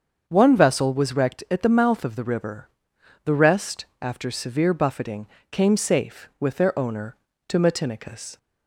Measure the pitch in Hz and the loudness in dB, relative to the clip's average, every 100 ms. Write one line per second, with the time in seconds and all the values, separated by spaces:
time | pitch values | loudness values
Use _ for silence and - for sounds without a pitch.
0 | _ _ _ 175 269 240 143 - 135 131 | _ _ _ 4 6 6 4 4 -2 0
1 | 139 127 127 - - 185 233 233 240 226 | -2 0 -2 -4 -6 -2 2 2 2 0
2 | 131 113 117 117 107 107 - _ _ _ | -4 -6 -6 -6 -6 -12 -18 _ _ _
3 | _ _ - 147 156 196 - - - _ | _ _ -4 4 4 4 -4 -14 -16 _
4 | 127 123 127 - 127 127 175 170 139 - | -10 -8 -8 -8 -6 0 0 0 -2 -2
5 | 117 104 107 _ _ - 190 208 - 165 | -8 -10 -12 _ _ 0 2 2 2 0
6 | - - - _ 139 - 185 - 123 107 | -2 -14 -20 _ -6 0 -2 0 -6 -6
7 | 107 - _ _ - 180 175 - 135 110 | -10 -16 _ _ -4 0 0 0 -6 -8
8 | - 113 - - _ _ | -14 -16 -18 -20 _ _